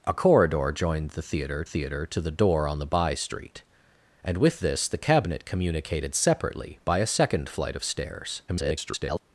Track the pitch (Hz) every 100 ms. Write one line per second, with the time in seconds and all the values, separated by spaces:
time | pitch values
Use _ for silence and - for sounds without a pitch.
0 | - - 185 147 85 76 69 76 85 80
1 | 78 - - 82 69 71 80 82 69 71
2 | 82 - 80 78 104 80 73 73 71 87
3 | 82 73 - - - - _ _ _ _
4 | _ _ - 90 156 - 82 69 - -
5 | - 156 92 73 - 92 90 80 - 80
6 | 69 - - 160 - - - 90 - 90
7 | 110 - 143 85 69 - - - - -
8 | - - - - - 87 - - - -
9 | 71 - _